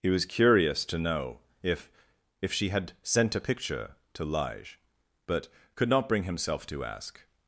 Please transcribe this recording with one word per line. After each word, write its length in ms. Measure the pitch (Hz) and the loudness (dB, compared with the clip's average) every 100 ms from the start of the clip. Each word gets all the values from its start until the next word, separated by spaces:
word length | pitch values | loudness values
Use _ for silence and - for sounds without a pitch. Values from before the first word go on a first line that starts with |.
He 80 | 95 | 2
was 160 | 92 | 2
curious 580 | 87 - 117 107 78 71 | 0 4 8 8 6 0
to 120 | - 85 | -4 -4
know 440 | 82 80 64 58 _ _ | -2 -2 -6 -12 _ _
if 300 | 92 82 - _ _ _ _ _ | -2 -2 -6 _ _ _ _ _
if 100 | 95 | -4
she 180 | - 98 | -2 0
had 240 | 101 90 - | -2 -4 -12
sent 320 | - 117 113 | 0 2 2
a 60 | 104 | 0
picture 580 | - 123 - 65 55 - _ | -4 -4 -4 -6 -8 -16 _
to 120 | - | -8
Lige, 540 | 78 78 67 52 50 - _ _ _ _ - | -2 -2 -2 -6 -14 -20 _ _ _ _ -4
but 220 | 85 - _ _ | -4 -4 _ _
could 140 | - 117 | -2 2
not 200 | 131 131 | 2 2
bring 140 | 107 | 0
himself 420 | 92 85 - 73 - | 0 -4 -4 -4 -6
to 180 | 71 | -8
ask. 360 | 60 52 - - _ _ | -8 -8 -14 -18 _ _